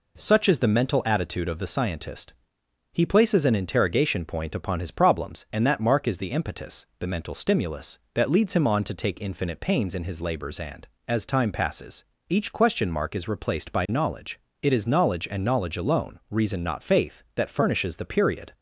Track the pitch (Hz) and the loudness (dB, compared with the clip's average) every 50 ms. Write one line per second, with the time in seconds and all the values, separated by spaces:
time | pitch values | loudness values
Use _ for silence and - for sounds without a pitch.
0 | _ _ _ - - - 214 214 - 202 170 120 127 107 104 117 127 - - 131 | _ _ _ -8 2 4 4 6 6 4 4 4 4 4 4 4 4 4 2 0
1 | - 113 107 98 90 - - 90 85 85 82 82 98 - - 139 127 101 82 78 | 2 2 2 2 0 -2 -2 -2 -2 -2 -2 -2 -2 -2 0 0 0 -2 -2 -4
2 | - - - - - - _ _ _ _ _ _ _ _ _ _ _ _ _ - | -6 -8 -6 -8 -8 -8 _ _ _ _ _ _ _ _ _ _ _ _ _ 0
3 | 170 170 - 208 226 220 - 180 135 135 113 101 92 - - 127 104 87 82 127 | 0 4 6 4 4 6 4 4 4 4 2 2 0 0 2 2 2 4 2 0
4 | 151 - - 95 82 - - 80 80 78 - 87 - - 92 85 87 85 - - | 0 0 0 -4 -4 -4 -4 -4 -4 -4 -6 -6 -4 -2 -4 -2 -4 -6 0 4
5 | 175 180 113 82 80 - - - - _ - 110 113 135 143 - 110 113 135 143 | 4 4 4 2 -2 -6 -8 -10 -10 _ -2 0 2 2 2 2 2 2 2 4
6 | - 120 95 - 101 87 107 160 156 - 90 - - - - - - _ _ _ | 2 -2 -2 -2 -4 -4 -2 -4 -4 -4 -8 -8 -8 -6 -6 -8 -8 _ _ _
7 | 92 90 90 85 - - - - - - 208 160 95 82 76 71 - - - - | -4 -4 -4 -4 -4 -6 -6 -2 0 2 2 2 2 -2 -4 -4 -6 -6 -8 -8
8 | _ _ _ 117 117 101 147 208 226 - - - 151 117 104 104 104 - 92 - | _ _ _ 0 2 4 4 2 2 0 -2 -2 0 2 2 2 0 -2 -4 -2
9 | - 104 92 - 104 98 90 - 92 87 80 - - - 196 151 104 90 92 90 | -2 -4 -4 -4 -6 -8 -4 -4 -4 -4 -4 -4 -2 -2 0 0 0 -2 -4 -4
10 | 82 87 87 78 82 85 82 73 71 71 73 - 82 73 - - - _ _ _ | -4 -6 -6 -4 -4 -4 -4 -4 -6 -6 -6 -6 -6 -8 -10 -14 -18 _ _ _
11 | _ - 120 113 - - - 135 127 110 92 - 95 76 - - - - - - | _ -4 -2 -2 -2 0 0 0 0 0 0 -2 -2 -2 -2 -6 -6 -6 -8 -8
12 | - _ _ _ _ _ 170 214 208 - - - 220 233 - - 113 90 82 76 | -8 _ _ _ _ _ -2 0 0 -2 0 2 2 2 4 0 -2 0 0 -2
13 | 76 80 - 98 85 110 107 - - - 92 78 - - - 101 90 95 110 143 | -2 -2 -4 -6 -4 -4 -6 -4 -2 -2 -2 -2 -4 -2 -2 -2 0 0 0 0
14 | 156 113 - - - - - _ _ _ _ _ - 143 135 113 101 110 135 170 | 0 -2 -4 -6 -10 -12 -14 _ _ _ _ _ 0 2 2 2 2 2 2 4
15 | 180 123 92 82 - - 101 98 95 113 131 123 92 85 82 90 87 117 160 139 | 4 2 0 -2 -4 -6 -4 -2 0 0 0 0 0 -2 -4 -2 0 0 0 0
16 | 69 - - - _ _ 101 110 110 95 98 87 85 85 78 - - - 196 170 | -2 -4 -12 -18 _ _ 0 0 0 2 0 -2 -2 -4 -4 -6 0 2 4 4
17 | 87 71 - - _ _ _ - 110 - - - - 190 117 - - 90 82 - | 4 0 -6 -20 _ _ _ -4 -4 -2 0 0 2 2 2 0 -2 -4 -4 -6
18 | - - - 202 208 135 82 71 - - - _ | -8 -2 0 2 2 2 0 -2 -8 -16 -18 _